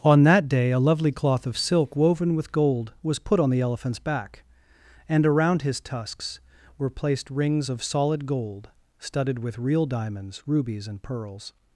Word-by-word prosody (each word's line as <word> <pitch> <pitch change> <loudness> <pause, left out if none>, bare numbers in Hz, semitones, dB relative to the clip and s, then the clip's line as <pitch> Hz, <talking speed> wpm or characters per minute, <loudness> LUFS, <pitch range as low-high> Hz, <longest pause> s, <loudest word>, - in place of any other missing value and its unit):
On 150 -1 +9
that 165 -1 +7
day 125 -2 +2
a 125 - +2
lovely 155 +2 +3
cloth 135 -2 0
of 120 -3 -5
silk 155 -6 +2
woven 170 +2 +3
with 155 - -4
gold 130 -7 +1
was 155 -3 -1
put 205 - +1
on 140 -6 +3
the 125 0 +2
elephant's 120 -1 -3
back, - - -6 0.6
and 155 -1 +3
around 160 +3 +3
his 135 -3 -2
tusks 115 -6 -8 0.4
were 135 -1 -1
placed 140 +1 -3
rings 145 0 -1
of 125 -3 -6
solid 145 -1 0
gold 110 -7 -6 0.3
studded 135 -2 -3
with 120 -1 -7
real 150 +6 +1
diamonds, 105 -7 -7
rubies, 120 -9 -2
and 100 -2 -12
pearls. 105 -3 -10
135 Hz, 175 wpm, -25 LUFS, 120-150 Hz, 0.6 s, On